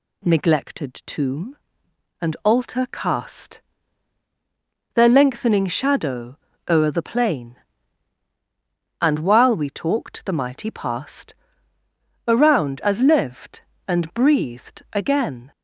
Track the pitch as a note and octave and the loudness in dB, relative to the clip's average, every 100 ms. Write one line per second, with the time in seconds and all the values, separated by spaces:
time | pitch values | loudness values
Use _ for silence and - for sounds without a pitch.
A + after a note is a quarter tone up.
0 | _ _ F3+ E3 E3 D3+ - - C3 - | _ _ 0 2 2 0 -2 -10 -10 -10
1 | - - C3+ C#3 A3 C#4+ _ _ _ _ | -10 -4 -4 -4 -8 -12 _ _ _ _
2 | _ _ E3 D#3 G#3 A#3+ - B3 B3+ - | _ _ -6 0 2 2 0 -4 -4 -4
3 | F#3 B2+ - - - - _ _ _ _ | -2 -2 -4 -12 -12 -16 _ _ _ _
4 | _ _ _ _ _ _ _ _ _ - | _ _ _ _ _ _ _ _ _ 2
5 | A#3+ B3+ C#4+ - A#3+ G#3 F#3+ - C4+ C#4 | 6 6 4 2 0 2 0 -2 0 0
6 | D3+ B2 A#2+ C3+ _ _ - E3 D3+ D3+ | -2 -6 -10 -16 _ _ 0 2 2 0
7 | - A#3+ A#3+ C#3 A#2+ B2 _ _ _ _ | -4 -2 0 -2 -8 -20 _ _ _ _
8 | _ _ _ _ _ _ _ _ _ _ | _ _ _ _ _ _ _ _ _ _
9 | E3 D3+ E3+ G#3+ C4 G3 C#3+ - E3 A3 | -2 0 2 4 4 2 -4 -4 -2 -2
10 | - - - E3 B2+ C3 A3 - C3+ A#2+ | -4 -10 -4 -4 -4 -6 -10 -6 -4 -4
11 | D3 - - - _ _ _ _ _ _ | -6 -12 -12 -20 _ _ _ _ _ _
12 | _ _ - A3+ D4+ B3+ C#3+ C3+ G3+ G3+ | _ _ -2 4 4 4 0 -2 -2 2
13 | C4 D#4 C3 B2+ - - _ _ - F3 | 4 4 0 -8 -20 -20 _ _ -2 -2
14 | E3 - C4+ C#4+ C3 A#2+ - - _ G3+ | -2 2 2 4 0 -8 -18 -20 _ -4
15 | F3+ C#4+ A3 B2 B2+ _ | 0 0 0 -6 -14 _